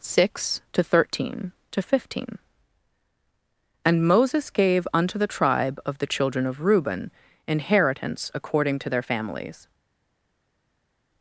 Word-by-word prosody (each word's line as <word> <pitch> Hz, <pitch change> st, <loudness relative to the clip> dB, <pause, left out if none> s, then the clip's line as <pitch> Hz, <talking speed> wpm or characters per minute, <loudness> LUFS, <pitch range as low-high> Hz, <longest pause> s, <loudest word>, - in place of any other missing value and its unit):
Six -, -, +1 dB
to -, -, +2 dB
thirteen 220 Hz, -8 st, 0 dB, 0.2 s
to 195 Hz, -, -1 dB
fifteen 265 Hz, +7 st, -3 dB, 1.5 s
And 165 Hz, 0 st, +4 dB
Moses 255 Hz, -, +4 dB
gave 185 Hz, -3 st, +2 dB
unto 180 Hz, +5 st, +1 dB
the 210 Hz, -, +2 dB
tribe 135 Hz, -8 st, +1 dB
of 140 Hz, 0 st, -5 dB
the 140 Hz, -, -2 dB
children 135 Hz, -1 st, -1 dB
of 130 Hz, +3 st, -6 dB
Reuben 185 Hz, -5 st, +1 dB, 0.4 s
inheritance 155 Hz, -1 st, +1 dB
according 150 Hz, -1 st, -1 dB
to 145 Hz, -, -7 dB
their 125 Hz, -2 st, -1 dB
families. 115 Hz, -4 st, -6 dB
165 Hz, 110 wpm, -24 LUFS, 140-195 Hz, 1.5 s, And